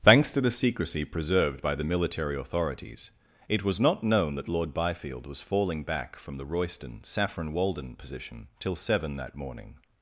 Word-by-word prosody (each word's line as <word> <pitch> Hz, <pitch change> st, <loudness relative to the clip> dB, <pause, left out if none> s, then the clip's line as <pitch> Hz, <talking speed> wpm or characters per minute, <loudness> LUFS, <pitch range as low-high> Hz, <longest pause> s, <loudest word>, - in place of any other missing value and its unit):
"Thanks 145 Hz, -1 st, +11 dB
to 140 Hz, -, +2 dB
the 125 Hz, -, +4 dB
secrecy 85 Hz, -11 st, +1 dB
preserved 80 Hz, -4 st, +1 dB
by 75 Hz, -1 st, 0 dB
the 75 Hz, -, -3 dB
military 80 Hz, -3 st, 0 dB
authorities, 85 Hz, +4 st, -4 dB, 0.4 s
it 105 Hz, -2 st, +1 dB
was 100 Hz, -1 st, +2 dB
not -, -, +5 dB
known 110 Hz, -10 st, +3 dB
that 70 Hz, -, -6 dB
Lord 85 Hz, -3 st, -1 dB
Byfield 75 Hz, -7 st, -3 dB
was 70 Hz, 0 st, -5 dB
falling 95 Hz, -6 st, 0 dB
back -, -, -4 dB
from 70 Hz, -, -11 dB
the 70 Hz, -, -8 dB
Royston 85 Hz, -5 st, -4 dB
Saffron 80 Hz, -2 st, -1 dB
Walden 85 Hz, -7 st, -2 dB
position -, -, -11 dB
till -, -, -2 dB
seven 75 Hz, -2 st, +1 dB
that 65 Hz, -2 st, -8 dB
morning. 70 Hz, -3 st, -10 dB
80 Hz, 175 wpm, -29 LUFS, 70-90 Hz, 0.4 s, Thanks